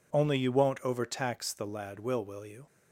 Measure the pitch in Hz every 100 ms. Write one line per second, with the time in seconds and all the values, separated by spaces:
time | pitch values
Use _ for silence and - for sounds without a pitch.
0 | _ 147 151 139 127 127 139 131 131 123
1 | 120 - 127 113 - - 104 107 101 101
2 | 110 127 101 101 104 107 147 _ _